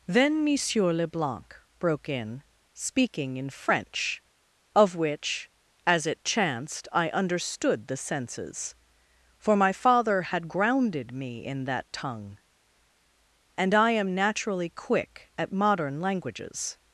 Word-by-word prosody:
Then 285 Hz, +10 st, +4 dB
Monsieur 245 Hz, -10 st, +3 dB
Leblanc 165 Hz, -6 st, -3 dB, 0.2 s
broke 160 Hz, -4 st, -1 dB
in, 125 Hz, -1 st, -6 dB, 0.3 s
speaking 155 Hz, -, -1 dB
in 135 Hz, +1 st, -6 dB
French, -, -, -1 dB, 0.5 s
of 205 Hz, -3 st, +7 dB
which, 155 Hz, -3 st, -2 dB, 0.4 s
as 170 Hz, -2 st, +5 dB
it 155 Hz, -, -3 dB
chanced 155 Hz, -, 0 dB
I 170 Hz, -2 st, +2 dB
understood 175 Hz, -, -1 dB
the 130 Hz, -, -5 dB
senses, 135 Hz, -4 st, -6 dB, 0.6 s
for 215 Hz, -, +3 dB
my 195 Hz, -1 st, +6 dB
father 230 Hz, -3 st, +4 dB
had 170 Hz, -1 st, -3 dB
grounded 200 Hz, -, +1 dB
me 125 Hz, -3 st, -9 dB
in 135 Hz, -1 st, -6 dB
that 130 Hz, -2 st, -4 dB
tongue, 105 Hz, -7 st, -8 dB, 1.2 s
and 190 Hz, +3 st, +2 dB
I 220 Hz, +2 st, +7 dB
am 205 Hz, -4 st, +1 dB
naturally 195 Hz, -2 st, 0 dB
quick -, -, -3 dB
at -, -, -3 dB
modern 195 Hz, -8 st, +1 dB
languages. 180 Hz, -, -4 dB
170 Hz, 120 wpm, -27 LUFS, 135-205 Hz, 1.2 s, of